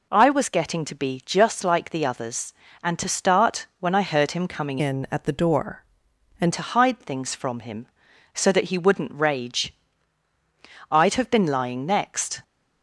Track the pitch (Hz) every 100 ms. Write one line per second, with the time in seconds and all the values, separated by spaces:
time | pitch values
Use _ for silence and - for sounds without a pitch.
0 | _ 196 254 277 - 175 156 170 151 143
1 | 135 131 - 185 220 - 185 170 - 165
2 | 139 123 117 117 - _ - - 170 170
3 | 190 - 196 185 226 - - _ 175 196
4 | 190 151 147 175 180 - 147 135 147 135
5 | - 147 - 143 170 143 - - _ _
6 | _ _ _ _ 175 - - 233 254 247
7 | - 131 131 - 135 120 120 107 120 _
8 | _ _ _ - 196 185 170 180 175 196
9 | 151 143 151 135 123 - - _ _ _
10 | _ _ _ _ _ _ - - - 156
11 | 180 - 233 233 170 135 123 123 143 202
12 | - - - - _ _ _ _